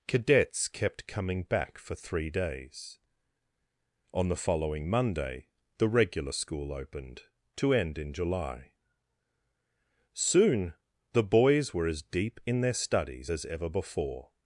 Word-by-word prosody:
Cadets 475 0 +4
kept 460 - -4
coming 95 -3 -4
back - - -2
for - - -9
three 80 0 -5
days, 70 -8 -6 1.1
on 90 0 +1
the 90 - 0
following 75 0 -2
Monday 90 - -1 0.3
the 110 - +4
regular 110 -4 +2
school 70 -2 -4
opened, 65 -2 -11 0.3
to 140 0 +3
end 85 - +1
in 75 -1 -7
July. 85 -6 -4 1.4
Soon 90 -4 +4 0.4
the 115 - +4
boys 130 +8 +5
were 85 -2 0
as 80 -2 -3
deep 95 +7 -4
in 125 +1 0
their 125 -1 +2
studies 65 - -1
as - - -3
ever 85 0 -5
before. - - -5
90 Hz, 130 wpm, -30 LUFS, 75-115 Hz, 1.4 s, boys